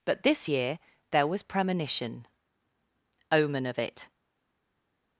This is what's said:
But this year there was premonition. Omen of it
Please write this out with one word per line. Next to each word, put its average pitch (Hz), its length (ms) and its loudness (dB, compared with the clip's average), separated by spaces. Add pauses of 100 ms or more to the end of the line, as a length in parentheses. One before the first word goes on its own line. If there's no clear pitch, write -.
But - 200 -2
this 285 260 2
year 139 320 0 (300)
there 147 180 4
was 185 140 -2
premonition. 151 840 -2 (1040)
Omen 147 340 2
of 123 120 -4
it - 320 -6 (1120)